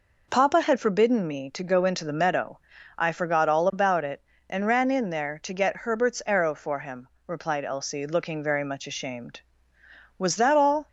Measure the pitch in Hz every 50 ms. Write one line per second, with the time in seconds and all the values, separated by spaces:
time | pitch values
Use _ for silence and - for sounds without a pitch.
0 | _ _ _ _ _ _ - 247 269 285 349 339 294 311 285 226 - 220 185 185
1 | 220 240 247 226 180 156 147 139 135 139 - - 185 170 185 180 180 190 185 -
2 | 165 151 147 156 170 185 165 139 110 - - _ _ _ - - - - - -
3 | 170 165 160 - 180 165 170 160 156 156 151 156 170 190 190 190 202 196 185 165
4 | 151 143 143 - _ _ _ _ _ - - 190 202 214 240 247 262 262 269 269
5 | 240 185 165 156 147 143 151 156 - - 185 180 190 185 - - - 233 226 220
6 | 240 247 233 - - - 208 190 170 156 147 - - 160 143 135 147 147 127 123
7 | 127 _ _ _ _ - 175 151 - 165 151 147 139 95 135 139 - - - 143
8 | 143 151 160 170 - - 160 156 143 151 147 143 143 139 139 139 - 143 - -
9 | - 135 127 120 120 - - - _ _ _ _ _ _ _ _ _ - - -
10 | - _ _ _ 185 180 - 196 233 269 302 294 285 285 294 302 294 _